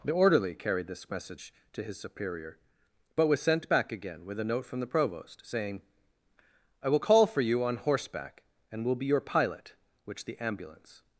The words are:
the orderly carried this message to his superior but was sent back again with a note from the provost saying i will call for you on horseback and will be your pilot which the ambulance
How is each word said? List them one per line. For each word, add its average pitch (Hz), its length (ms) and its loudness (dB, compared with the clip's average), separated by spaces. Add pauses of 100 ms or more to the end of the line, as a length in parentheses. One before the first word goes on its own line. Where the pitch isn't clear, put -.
the 139 80 -2
orderly 160 440 4
carried 92 320 -4
this 90 220 -12
message - 440 -10 (200)
to 107 100 -6
his 104 160 -10
superior 87 580 -8 (580)
but 160 120 4
was 151 140 4
sent 160 280 2
back 135 240 2
again 87 320 -10
with 101 160 -6
a 110 40 -2
note 117 200 0
from 127 160 -8
the 123 60 -4
provost 123 600 -2
saying 104 360 -6 (1000)
i 139 60 -2
will 143 120 4
call 220 280 8
for - 140 -2
you 120 240 2
on 120 140 0
horseback - 640 -4 (280)
and 110 140 -6
will 127 120 2
be 127 100 -6
your 139 140 2
pilot 123 540 -2 (300)
which - 200 -12
the - 140 -10
ambulance 92 640 -8 (180)